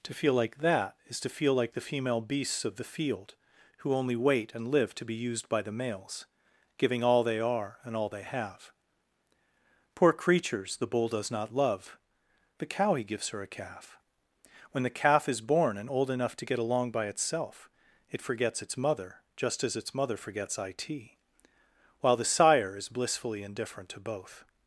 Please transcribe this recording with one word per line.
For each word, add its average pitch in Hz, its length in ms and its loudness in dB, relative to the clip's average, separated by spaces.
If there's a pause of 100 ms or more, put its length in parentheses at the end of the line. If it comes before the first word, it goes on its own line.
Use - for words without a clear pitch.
To - 100 -12
feel 143 200 2
like 120 260 0
THAT 143 360 2 (120)
is 117 120 -8
to 127 100 -4
feel 143 240 2
like 120 200 0
the 120 80 -6
female 127 400 -2
beasts 131 440 -4
of 101 120 -4
the 123 60 -8
field 127 520 -6 (440)
who 139 140 -2
only 131 220 0
wait 120 380 2
and 117 180 -6
live 135 240 4
to - 100 -10
be 113 80 -6
used 117 340 -4
by 110 140 0
the 104 100 -8
males, 110 540 -8 (520)
giving 120 260 2
'all 123 200 6
they 113 160 0
are 113 440 -2
and 113 120 -8
all 107 140 -2
they 101 140 -8
have,' 107 480 -8 (1200)
poor 175 180 6
creatures! 160 680 0
The 117 100 -2
bull 117 200 0
does 110 220 -2
not 107 240 -6
'love' 120 460 -2 (580)
the - 80 -6
cow 196 300 2
he 123 80 -4
gives 104 260 -6
her 101 140 -8
a 98 40 -12
calf. - 520 -14 (720)
When 135 100 -4
the 127 80 0
calf 147 400 4
is 117 100 -2
born 123 380 2
and 104 120 -10
old 131 220 0
enough 123 280 -2
to 123 80 -10
get 120 140 0
along 120 320 0
by 113 160 -2
itself, - 600 -6 (400)
it - 120 -6
forgets 117 400 0
its - 160 -8
mother 127 440 -2 (140)
just 127 300 -2
as 117 100 -2
its - 180 -8
mother 135 220 -2
forgets 98 420 -6
I 95 140 -6
T, - 460 -10 (840)
while 123 160 6
the 113 80 -2
sire 113 540 6
is 101 100 -10
blissfully 117 560 -4
indifferent 101 460 -8
to - 120 -14
both! 98 440 -10 (220)